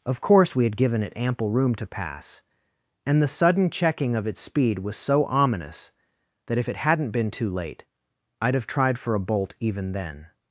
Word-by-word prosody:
Of 125 0 -3
course 195 -6 +6
we 125 - +3
had 110 -3 -1
given 115 -4 +2
it 105 - -8
ample 120 -2 -2
room 125 +2 +2
to - - -8
pass - - -9 0.6
and 145 +2 +4
the 150 - +3
sudden 175 +5 +3
checking 150 -8 0
of 110 -1 -3
its 110 - -5
speed 120 -9 0
was 105 +2 -6
so 140 +3 +2
ominous 125 - -1 0.6
that 120 0 -1
if 120 - -2
it - - -4
hadn't 155 -4 +1
been 110 -1 -1
too 115 -1 -3
late 90 -4 -7 0.6
I'd. 125 +3 +2
have 130 -3 -2
tried 130 -3 +1
for 115 -3 -2
a - - 0
bolt 100 0 -3
even 100 -4 -3
then. 80 -6 -8
120 Hz, 200 wpm, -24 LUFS, 105-140 Hz, 0.6 s, course